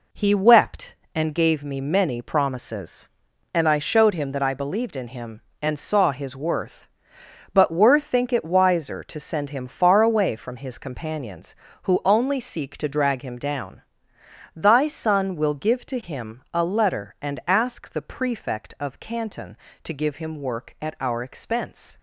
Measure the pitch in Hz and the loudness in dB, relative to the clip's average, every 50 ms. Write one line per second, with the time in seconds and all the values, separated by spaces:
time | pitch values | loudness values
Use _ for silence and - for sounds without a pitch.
0 | _ _ _ - 214 202 208 196 190 226 240 202 120 - - - - - - _ | _ _ _ -2 2 2 2 4 8 8 8 8 8 4 -8 -10 -12 -12 -12 _
1 | _ _ _ 160 156 160 147 170 165 160 160 139 143 143 139 135 135 139 165 196 | _ _ _ -2 -2 0 2 2 2 2 2 0 -2 -6 -6 -4 -2 0 2 2
2 | 190 151 123 120 - - - 156 143 139 131 123 - - 117 101 87 - - - | 2 0 -2 -6 -6 -2 0 0 0 0 -2 -4 -6 -6 -6 -6 -6 -8 -10 -10
3 | - _ _ _ _ _ _ _ _ _ - 170 160 160 151 151 - - - 226 | -12 _ _ _ _ _ _ _ _ _ -2 2 2 2 2 2 0 2 4 4
4 | 220 214 190 170 143 135 135 139 139 135 135 131 139 143 165 220 254 208 - 135 | 4 4 4 0 -4 -4 -2 -2 -2 -2 -2 -2 -4 -4 -4 -4 -6 -4 -6 -8
5 | 123 110 123 123 120 113 110 107 _ _ _ _ - 156 151 147 - - 208 208 | -8 -8 -8 -10 -8 -10 -10 -14 _ _ _ _ -4 -4 -2 0 0 2 4 4
6 | 190 156 131 127 147 131 - 135 143 170 156 117 90 - - - - _ _ _ | 2 2 0 -4 -8 -8 -8 -6 -4 -2 -2 -2 -4 -6 -12 -20 -20 _ _ _
7 | _ _ _ - - - - - - - _ 180 190 - 165 165 202 240 285 302 | _ _ _ -20 -20 -20 -20 -20 -20 2 _ 4 4 4 4 4 6 6 6 4
8 | - - - 247 247 240 247 226 - 160 175 185 185 185 180 170 147 - 95 90 | 2 0 0 0 0 2 0 -2 0 2 2 4 4 4 2 2 -2 -4 -8 -8
9 | - - - 151 - - - 151 143 139 143 135 127 127 - - 180 175 190 208 | -10 -10 -8 -6 -4 -2 -2 -2 -4 -4 -6 -8 -8 -10 -2 2 4 6 6 6
10 | 220 226 226 220 196 143 110 - - - 123 113 135 131 120 - - 143 127 - | 4 4 2 2 0 0 -2 -4 -8 -12 -12 -8 -8 -8 -8 -6 -8 -8 -8 -6
11 | 160 156 156 156 135 107 92 82 - - - _ - - - _ - - 180 - | -6 -6 -6 -6 -6 -8 -10 -12 -14 -18 -18 _ -20 -20 -20 _ -2 0 0 2
12 | - 185 208 226 247 269 285 269 - - - 170 139 131 - - - 143 139 147 | 4 4 4 4 2 0 -2 -2 -2 -2 -2 -2 -4 -6 -6 -6 -4 -2 0 0
13 | 143 143 139 127 135 131 123 120 - 143 147 131 104 92 - - _ _ _ _ | 0 0 0 -2 -6 -10 -10 -6 -4 -4 -4 -4 -6 -8 -12 -18 _ _ _ _
14 | _ _ _ _ _ - - - - - _ 165 160 202 226 254 294 302 - - | _ _ _ _ _ -20 -20 -20 -20 -20 _ 2 4 6 6 6 4 2 0 0
15 | - 226 202 196 190 190 180 151 151 147 147 143 - 208 247 247 - - 269 240 | 2 2 2 2 2 0 -2 0 0 0 0 0 0 0 0 0 -2 -8 -8 -6
16 | - - 160 127 113 110 110 123 _ _ - 170 170 175 196 220 220 185 139 107 | -6 -6 -8 -6 -6 -8 -12 -14 _ _ -2 -2 -2 0 0 0 0 0 0 -2
17 | 101 98 _ _ - 143 143 143 _ - 185 214 240 254 - - - - - 151 | -8 -10 _ _ -6 -6 -6 -6 _ 0 0 2 2 0 -2 -4 -4 -6 -8 -8
18 | - - - - 254 254 240 - - 131 110 110 - - - _ 143 147 - _ | -8 -8 -6 -4 -4 -4 -4 -4 -4 -6 -6 -6 -8 -14 -10 _ -6 -8 -8 _
19 | - - 233 233 226 214 - - 101 90 104 _ - - - _ _ - 156 131 | -10 -6 -6 -6 -4 -6 -8 -10 -10 -12 -14 _ -20 -20 -20 _ _ -12 -6 -2
20 | 151 151 143 - 160 160 160 147 139 131 117 117 _ - - _ 156 156 - _ | -2 -4 -2 -4 -8 -8 -8 -6 -4 -4 -4 -4 _ -12 -14 _ -8 -8 -6 _
21 | 135 127 117 117 120 120 - - - _ 226 240 196 98 - - - - - - | -4 -4 -2 -4 -6 -6 -8 -8 -4 _ -4 -4 -4 -6 -6 -6 -6 -6 -4 -6